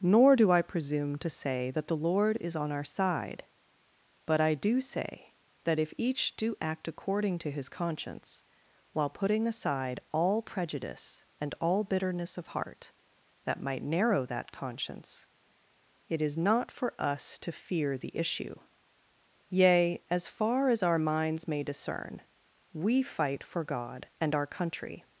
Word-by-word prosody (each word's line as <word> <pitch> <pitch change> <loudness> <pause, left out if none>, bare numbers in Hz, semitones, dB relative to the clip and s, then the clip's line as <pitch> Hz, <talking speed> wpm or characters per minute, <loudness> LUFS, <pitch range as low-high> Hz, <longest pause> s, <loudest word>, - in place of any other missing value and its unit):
Nor 230 +9 +9
do 225 -6 +7
I 175 -1 +7
presume 145 -4 -2
to 165 +3 -3
say 130 -4 -2
that 155 +3 -3
the 165 - +1
Lord 195 +8 +3
is 170 -3 -4
on 150 -1 -1
our 145 0 -2
side, 180 +3 -1 0.8
but 155 -1 +3
I 155 0 +4
do 220 - +2
say 265 - -6 0.3
that 165 -1 +2
if 155 0 0
each 255 +3 +1
do 220 0 -1
act 160 +1 -4
according 195 +2 -1
to 155 -3 -4
his 140 -2 -6
conscience, 170 -3 -6 0.5
while 150 -3 +1
putting 210 +6 +1
aside 135 - -2
all 180 +8 +3
prejudice 175 - -6
and 145 -1 -4
all 180 +5 +3
bitterness 185 -3 -2
of 175 - -7
heart - - -7 0.5
that - - -2
might 135 -1 -3
narrow 180 - +3
that 125 -1 -6
conscience, - - -8 0.8
it 160 -1 -1
is 150 -1 0
not 210 +9 +3
for 245 - -3
us 145 0 -2
to 170 - -3
fear 155 -5 -2
the 130 - -8
issue. 165 0 -1 0.9
Yea, 180 -2 +6
as 175 0 0
far 250 +5 +2
as 230 -3 +3
our 170 -2 +4
minds 160 +1 0
may 150 -2 -1
discern, 145 0 -6 0.5
we 225 +12 +3
fight 150 - -2
for 170 - -4
God 120 -5 -6
and 155 -2 +1
our 145 -1 +1
country." 170 +2 -5
165 Hz, 155 wpm, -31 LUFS, 150-195 Hz, 0.9 s, Nor